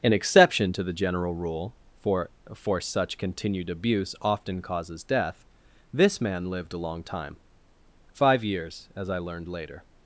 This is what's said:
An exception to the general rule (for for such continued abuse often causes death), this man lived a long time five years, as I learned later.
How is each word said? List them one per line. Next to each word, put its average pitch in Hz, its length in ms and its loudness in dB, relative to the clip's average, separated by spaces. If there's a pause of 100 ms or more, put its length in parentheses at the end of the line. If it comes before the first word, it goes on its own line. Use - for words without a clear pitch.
An 113 100 6
exception 107 600 6
to 95 100 -4
the 90 100 -4
general 87 420 -2
rule 85 400 -6 (240)
(for 92 320 -2 (240)
for 92 260 0
such - 380 -4
continued 92 500 -4
abuse 95 500 0
often 101 400 -2
causes 85 440 -8
death), 107 420 -2 (480)
this 190 260 4
man 92 300 -2
lived 90 240 -6
a 87 60 -6
long 82 240 -6
time 78 340 -8 (720)
five 135 320 4
years, 90 520 -4
as 95 160 -6
I 90 80 -2
learned 85 280 -8
later. 80 380 -10 (200)